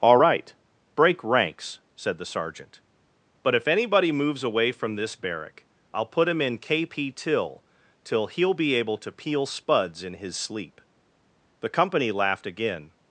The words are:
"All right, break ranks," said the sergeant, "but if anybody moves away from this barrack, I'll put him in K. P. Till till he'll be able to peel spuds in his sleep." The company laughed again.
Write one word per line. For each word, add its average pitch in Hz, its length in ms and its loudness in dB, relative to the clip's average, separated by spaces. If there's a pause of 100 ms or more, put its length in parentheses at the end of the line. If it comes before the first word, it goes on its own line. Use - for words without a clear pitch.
"All 120 160 8
right, 143 400 4 (400)
break 175 300 4
ranks," 110 560 -2 (160)
said 90 220 -4
the 87 60 -10
sergeant, 82 560 -8 (640)
"but 127 120 4
if 113 120 2
anybody 185 460 2
moves 143 320 -2
away 117 260 0
from 110 240 -6
this 107 220 -6
barrack, 82 500 -10 (260)
I'll 113 140 -4
put 170 220 2
him 165 120 -2
in 123 180 -2
K. 160 280 -2
P. 143 260 -8
Till 110 520 -2 (400)
till 110 240 -2
he'll 185 260 0
be 151 220 0
able 110 240 0
to 104 120 -10
peel 143 360 -4
spuds 92 560 0
in 92 120 -10
his 90 220 -10
sleep." - 440 -10 (800)
The 113 80 -4
company 165 420 2
laughed 98 340 0
again. 90 480 -6 (180)